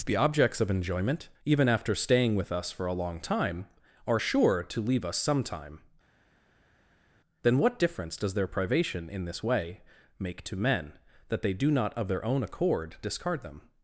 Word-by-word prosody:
The - - +1
objects 150 +1 +4
of 110 -3 +1
enjoyment, 95 - -1 0.2
even 145 -3 +5
after 110 -2 +2
staying 125 +3 +4
with 95 -3 -2
us 90 0 -3
for 90 - -6
a 90 - -1
long 90 -2 -4
time, 85 +5 -2 0.4
are - - +3
sure - - +3
to 115 - -5
leave 125 -2 +1
us 85 - -2
sometime; 80 - -2 1.6
then 120 +2 +5
what 245 - +3
difference 165 - -1
does 95 +2 -3
their 100 -3 0
privation 95 - -1
in 95 -3 -6
this 85 +5 -7
way 105 -8 -1 0.4
make 90 -2 -7
to - - -7
men, - - 0 0.3
that - - -3
they 95 - 0
do 140 +10 +2
not 140 -4 +1
of 115 -5 -3
their 95 +2 -2
own 130 +4 +1
accord 80 -6 -1
discard - - -3
them? - - -16
100 Hz, 180 wpm, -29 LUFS, 90-130 Hz, 1.6 s, even